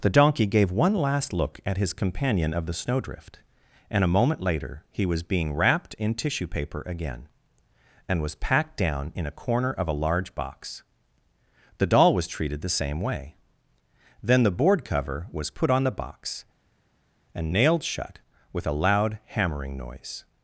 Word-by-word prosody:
The - - +4
Donkey 145 -5 +6
gave 100 -2 +4
one 175 - +4
last 140 - 0
look 85 -4 -2
at 95 -1 -1
his 95 -3 0
companion 95 - 0
of 85 -1 -2
the 85 - -4
snowdrift, 125 +9 -4 0.5
and 105 - +2
a 90 0 +3
moment 125 +10 +3
later 80 -4 -3
he 100 - -2
was 85 -2 0
being 85 -3 -1
wrapped 75 - +3
in 110 +1 -2
tissue 115 - -2
paper 75 +1 -6
again, 80 -9 -7 0.8
and 90 -4 0
was 75 0 -4
packed 155 - 0
down 75 -4 -1
in 85 - -3
a 75 - -6
corner 125 +7 -1
of 90 -8 -3
a 75 -1 -2
large 90 +4 -1
box. - - -8 0.9
The - - +3
doll - - +7
was - - -1
treated 75 -1 -4
the 90 - -5
same 75 -2 0
way. 75 -5 -4 0.9
Then 125 +2 +5
the 105 - +4
board 160 - +3
cover 70 +2 -3
was 75 -1 -4
put 80 - -1
on 130 +1 +4
the 130 -1 -1
box, - - -7 0.9
and 85 +1 -3
nailed 150 - +5
shut - - -5 0.3
with - - -4
a 75 +1 -1
loud 105 +3 +3
hammering 75 - -2
noise. - - -10
90 Hz, 175 wpm, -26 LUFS, 80-120 Hz, 0.9 s, doll